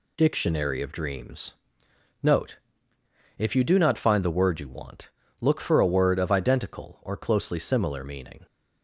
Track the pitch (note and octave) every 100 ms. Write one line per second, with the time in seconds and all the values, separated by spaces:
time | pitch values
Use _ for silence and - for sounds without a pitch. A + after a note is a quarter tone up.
0 | _ - D#3 - F2+ D#2 C#2+ C2 C#2 -
1 | D2+ C2+ A1 - - _ _ _ _ _
2 | _ _ D3 C3 - - _ _ _ _
3 | _ _ _ - G#2+ C3 B2 F#3+ D#3+ A#2
4 | A2+ G#2 F2+ E2 F#2+ D#2+ C#2 C#2 - -
5 | - _ _ _ B2 D3+ - D3+ F#2 F#2+
6 | F#2 F#2 F#2 G2 F#2 C3 G#2 - - -
7 | - G2 - G#2+ - E2+ - B2 F2 C#2
8 | C#2 C#2 B1 - - _ _ _